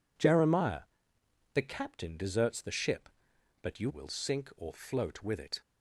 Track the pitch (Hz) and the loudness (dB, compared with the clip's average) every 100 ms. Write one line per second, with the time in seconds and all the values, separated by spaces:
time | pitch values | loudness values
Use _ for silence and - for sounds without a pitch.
0 | _ _ 151 165 160 170 147 76 - _ | _ _ 6 8 6 4 2 -2 -10 _
1 | _ _ _ _ _ 143 139 - 277 - | _ _ _ _ _ -2 -2 -8 -8 -6
2 | 82 80 98 104 117 - - - - 87 | -10 -6 -2 2 2 0 -8 -4 -2 -2
3 | - _ _ _ _ _ 90 - 107 71 | -6 _ _ _ _ _ -8 -4 -6 -4
4 | 69 - - 139 139 - 82 - - 131 | -10 -6 -2 -2 -4 -10 -12 -12 -4 -2
5 | 90 - 101 104 69 - _ _ | -2 -4 -4 -4 -4 -10 _ _